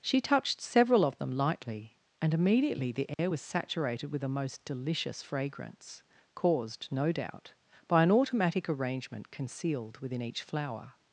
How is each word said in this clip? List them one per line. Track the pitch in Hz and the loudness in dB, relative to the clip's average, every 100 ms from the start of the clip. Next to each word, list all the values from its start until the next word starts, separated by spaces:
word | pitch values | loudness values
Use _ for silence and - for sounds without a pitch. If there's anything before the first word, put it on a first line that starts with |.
She | - 262 | 2 0
touched | - 277 - - | 4 2 2 -8
several | - 240 240 247 | 2 4 6 6
of | 147 - | 6 2
them | 135 | -4
lightly | 131 139 - - 110 110 _ _ _ | 0 0 0 -6 -8 -10 _ _ _
and | 160 | 0
immediately | 160 180 233 285 - 127 | 4 4 4 2 0 -2
the | 117 135 | -2 -4
air | 147 180 | -2 -2
was | 156 | -2
saturated | - - - 170 139 120 147 | -2 -4 -4 -2 -2 -2 -4
with | 147 | -4
a | 135 | -2
most | 139 135 - | -2 -4 -8
delicious | - 127 135 165 131 - | -8 -6 -4 -4 -4 -8
fragrance | - 143 139 - - - - - _ _ _ | -6 -4 -4 -6 -14 -14 -20 -20 _ _ _
caused, | - 175 151 113 - - | 0 2 2 -2 -10 -6
no | 135 151 | -2 0
doubt, | 160 107 - - _ _ - - | -2 -6 -10 -20 _ _ -20 2
by | 170 | 6
an | 165 | 8
automatic | 220 269 240 175 185 - | 6 4 2 2 0 -4
arrangement | 139 127 131 - 113 - | -2 -2 -4 -8 -12 -12
concealed | - 127 - 170 143 110 113 | -8 -8 -4 -4 -2 -6 -10
within | 131 123 | -6 -4
each | 117 - | -6 -8
flower. | - 151 143 110 - _ _ | -6 -6 -4 -8 -12 _ _